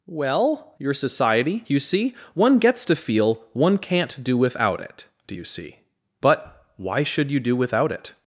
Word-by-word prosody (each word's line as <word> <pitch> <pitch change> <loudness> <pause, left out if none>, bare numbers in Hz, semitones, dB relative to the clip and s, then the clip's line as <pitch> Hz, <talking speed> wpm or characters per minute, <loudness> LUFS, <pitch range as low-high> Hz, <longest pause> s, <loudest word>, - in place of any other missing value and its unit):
'Well 225 - -1
your 140 +1 -2
society 135 - 0
you 140 - +2
see 190 - -1 0.2
one 240 +8 +5
gets 245 +1 +3
to 170 - +3
feel 115 -5 0
one 165 - +3
can't 180 -7 -2
do 125 0 0
without 125 0 +1
it, - - -15 0.2
do - - -12
you - - -11
see?' - - -8 0.4
'But - - +1
why 140 - -2
should 145 -1 -1
you 145 - +1
do 120 -1 0
without 125 0 0
it?' - - -10
145 Hz, 175 wpm, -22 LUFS, 125-200 Hz, 0.4 s, one